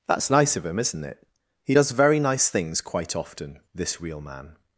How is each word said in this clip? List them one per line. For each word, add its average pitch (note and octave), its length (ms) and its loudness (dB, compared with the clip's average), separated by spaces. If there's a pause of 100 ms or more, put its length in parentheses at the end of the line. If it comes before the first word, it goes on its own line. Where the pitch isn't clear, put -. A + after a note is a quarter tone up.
That's - 220 0
nice C#3+ 260 4
of E2 100 -6
him, E2+ 140 -4
isn't E2+ 240 -4
it? - 220 -14 (380)
He C3+ 120 0
does C#3 180 6
very C#3+ 280 4
nice C3+ 300 2
things E2 320 -2
quite - 340 -6
often, D#2+ 440 -10 (160)
this C#3 260 -6
real D#2+ 200 -10
man. C#2+ 340 -16 (220)